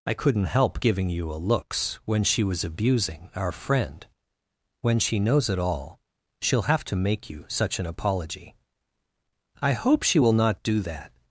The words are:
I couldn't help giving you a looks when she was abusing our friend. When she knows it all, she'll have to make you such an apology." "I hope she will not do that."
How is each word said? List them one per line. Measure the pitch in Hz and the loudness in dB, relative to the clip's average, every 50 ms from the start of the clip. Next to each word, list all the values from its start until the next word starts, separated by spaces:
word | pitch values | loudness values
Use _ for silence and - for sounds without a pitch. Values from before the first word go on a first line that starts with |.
| _ | _
I | - 110 | -4 -6
couldn't | - - 151 117 104 95 | 0 0 2 2 4 0
help | 80 - 131 131 104 - - | 2 4 2 2 2 0 2
giving | - 117 101 95 95 90 | 2 2 2 2 0 0
you | 85 85 85 80 | -2 -2 -2 -4
a | 78 | -4
looks | 80 85 98 117 - - _ - - - - - - _ | -4 0 0 0 0 0 _ -6 -6 -6 -6 -8 -8 _
when | - 110 107 | -2 0 2
she | 101 - - - 107 | 2 2 2 0 0
was | 95 92 85 | 0 0 -2
abusing | - 85 80 80 107 123 131 120 - - 82 - - - - | -4 -6 -4 0 2 2 2 2 0 -4 -8 -12 -16 -12 -6
our | 92 95 90 | -4 -4 -4
friend. | 87 - - - 139 135 104 69 71 80 - - _ _ _ _ _ _ _ _ _ _ _ _ _ _ | -4 -6 -2 0 0 0 0 -2 -8 -14 -18 -20 _ _ _ _ _ _ _ _ _ _ _ _ _ _
When | - 117 117 113 | 0 2 2 2
she | - - 117 101 | 2 0 0 0
knows | 101 110 135 151 127 - | 2 2 2 2 2 0
it | 98 90 | -2 0
all, | 90 90 85 71 67 78 - _ _ _ _ _ _ _ _ _ | 0 0 -2 -4 -6 -12 -16 _ _ _ _ _ _ _ _ _
she'll | - - - 120 | -2 0 0 0
have | - - 131 - - | 2 2 0 0 0
to | - 104 | -4 -2
make | 92 92 101 107 104 - - | 0 0 0 -2 -2 -4 -14
you | - - - - | -14 -14 -12 -10
such | - - 113 90 - - | -2 -2 -2 -2 -2 -4
an | 90 | -6
apology." | 82 80 - - 104 95 92 82 80 - - - - - _ _ _ _ _ _ _ _ _ _ _ _ _ _ _ _ _ _ _ _ - | -6 -6 -2 -2 -2 0 -2 -4 -8 -12 -14 -14 -20 -20 _ _ _ _ _ _ _ _ _ _ _ _ _ _ _ _ _ _ _ _ -4
"I | - 139 | -2 -2
hope | 131 - - 247 302 294 | -2 0 2 2 2 2
she | - - - 165 | 2 2 4 4
will | 131 117 | 6 6
not | 113 113 113 113 104 - | 6 6 4 2 0 0
do | _ 113 107 107 | _ 0 0 0
that." | 95 87 80 76 - - _ _ _ _ | 0 -2 -6 -8 -12 -16 _ _ _ _